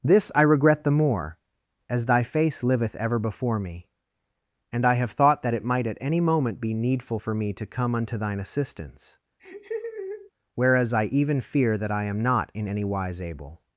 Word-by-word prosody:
This 190 +9 +5
I 150 - +6
regret 150 0 +5
the 145 - +2
more 120 - +1 0.5
as 120 -1 -1
thy 120 0 +4
face 155 +2 0
liveth 120 -3 +1
ever 115 +2 -1
before 115 +1 -2
me 90 -3 -10 0.8
and 120 +1 -1
I 125 0 +5
have 120 -2 -1
thought 145 +3 +4
that 120 -2 -1
it 115 -2 -3
might 125 0 0
at 110 -2 -4
any 160 +6 0
moment 155 -8 +1
be 110 -1 -3
needful 120 0 -2
for 110 +1 -5
me 105 -1 -3
to 110 - -7
come 120 +3 -3
unto 115 0 -3
thine 105 -2 -4
assistance, 135 +8 -5 1.4
whereas 125 -1 +3
I 110 -1 +2
even 140 +3 +1
fear 120 -5 +1
that 105 0 -5
I 105 0 -1
am 105 +1 -4
not 125 +1 +1
in 105 0 -6
any 105 +1 -4
wise 95 -3 -4
able. 80 -2 -11
120 Hz, 185 wpm, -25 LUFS, 105-130 Hz, 1.4 s, I